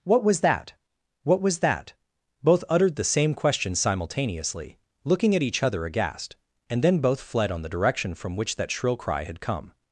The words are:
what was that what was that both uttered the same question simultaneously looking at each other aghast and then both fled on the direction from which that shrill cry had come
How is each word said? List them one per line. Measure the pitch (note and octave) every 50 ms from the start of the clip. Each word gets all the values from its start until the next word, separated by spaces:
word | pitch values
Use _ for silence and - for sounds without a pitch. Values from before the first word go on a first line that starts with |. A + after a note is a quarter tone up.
| _
what | F3 G#3+ B3 G#3+
was | G#3 G3+ -
that | - E3+ B2 D2+ - - - _ _ _ _ _ _ _ _ _ _
what | C#3 F3+ F#3+
was | F#3+ G3 F3
that | - - D#3 G#2 C#2 - - - _ _ _ _ _ _ _ _ _ -
both | D3+ F3 E3+ - -
uttered | D#3+ F3 F#3+ F#3+ D3
the | - -
same | - - D3 D3 D#3 D3
question | - - D3+ C3+ - - F#2+ F2
simultaneously | - - A2 G2 F#2+ F2 - - C#3 C#3 A#2 F2 D#2+ D#2+ - - F2 D2+ C2 - _ _ _ _ _ _
looking | C3+ F#3 F3 - A3 G3+
at | F3
each | D3 A#2+ - - -
other | C3 G#2 E2+ E2
aghast | E2 D#2+ - E2+ D#2 - - - - - _ _ _ _ _ _ _
and | A#2+ A#2+ B2+
then | F3 F#3 E3
both | C3 B2+ C3+ -
fled | - - - A#2 G#2+ F#2+
on | F2+ E2 D#2+
the | D#2+
direction | F2 F2 F#2+ B2 C3 - - F#2+ E2
from | - - F#2+ F2+
which | G2+ A2 - -
that | - F#2 -
shrill | - - - B2 B2
cry | A#2+ - - D#2 C#2+ D2+
had | F#2+ E2+ -
come | - - G#2 D2+ - - _ _ _ _